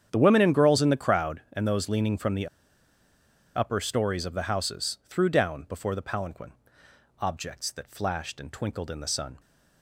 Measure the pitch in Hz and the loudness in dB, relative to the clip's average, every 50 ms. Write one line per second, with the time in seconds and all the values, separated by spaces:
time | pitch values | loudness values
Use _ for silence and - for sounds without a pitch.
0 | _ _ - 110 139 196 220 220 202 180 143 143 147 147 147 135 147 147 139 131 | _ _ 2 6 6 8 8 8 6 6 6 6 6 6 6 6 4 2 2 2
1 | - - 104 87 82 78 78 82 _ _ - 101 104 107 104 101 92 - 107 107 | 2 2 2 2 2 -4 -6 -10 _ _ -6 -2 0 0 0 0 0 0 0 0
2 | 110 107 104 98 - 107 98 98 98 - _ _ _ _ _ _ _ _ _ _ | 0 0 -2 -2 -2 -2 -2 -2 -4 -6 _ _ _ _ _ _ _ _ _ _
3 | _ _ _ _ _ _ _ _ _ _ _ 120 113 - 117 101 - - - 120 | _ _ _ _ _ _ _ _ _ _ _ -4 -2 -2 -2 -4 -4 -2 -2 0
4 | 107 101 95 90 85 90 85 90 87 - 104 98 - - - - - - - _ | 0 0 0 -2 -4 -4 -4 -4 -4 -2 -2 -2 -2 -4 -8 -6 -8 -8 -8 _
5 | _ _ - - 185 185 165 151 104 85 78 69 - _ 95 - - 104 98 98 | _ _ -2 0 0 2 4 2 2 2 -4 -10 -10 _ -12 -6 -4 -4 -4 -4
6 | - - - 104 95 87 82 - 60 57 - _ _ _ _ _ - - _ _ | -6 -6 -6 -6 -6 -6 -10 -14 -16 -18 -18 _ _ _ _ _ -20 -20 _ _
7 | _ _ _ _ - 92 85 80 - 82 - _ - - - - 73 _ - - | _ _ _ _ -4 -4 -4 -6 -12 -12 -12 _ -12 -10 -10 -12 -16 _ -10 -4
8 | 104 95 87 82 80 - - - 69 78 - - 120 107 - - 85 80 80 76 | -4 -4 -4 -4 -8 -10 -12 -12 -14 -14 -10 -6 -8 -6 -6 -8 -8 -8 -10 -10
9 | 71 - - - 76 67 65 - _ _ _ _ _ _ _ _ | -6 -6 -6 -6 -6 -10 -12 -18 _ _ _ _ _ _ _ _